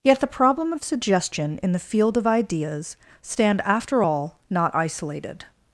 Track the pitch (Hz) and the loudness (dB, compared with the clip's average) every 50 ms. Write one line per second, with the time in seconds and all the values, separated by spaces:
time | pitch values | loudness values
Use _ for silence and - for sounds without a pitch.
0 | _ 269 269 262 277 262 - - 262 262 269 320 320 330 330 294 - - 311 240 | _ 4 4 4 2 -4 0 2 4 4 4 2 -2 -4 -4 -6 -6 -6 -6 -4
1 | - 208 190 180 - - - - - 151 151 - - 185 180 180 - - - 214 | 2 2 2 2 2 -2 -6 -4 -4 -4 -4 -4 -2 -2 -2 -2 -4 -2 0 2
2 | 214 226 220 240 202 226 220 233 220 - 175 156 151 151 151 151 156 - - _ | 2 2 2 0 0 2 2 0 0 -2 -2 -4 -4 -4 -6 -8 -10 -12 -16 _
3 | _ _ - _ - - - - 220 208 208 190 - 196 202 226 - - 277 247 | _ _ -20 _ -14 -8 0 2 2 2 2 0 0 0 0 0 0 0 2 2
4 | 202 165 151 143 143 156 - _ _ _ 190 175 170 160 - 156 165 160 - - | 4 4 2 0 -2 -6 -10 _ _ _ 0 0 0 2 2 0 -2 -2 -4 -6
5 | 170 147 147 147 - 95 - - - - _ _ _ _ | -8 -8 -8 -8 -10 -12 -14 -14 -18 -20 _ _ _ _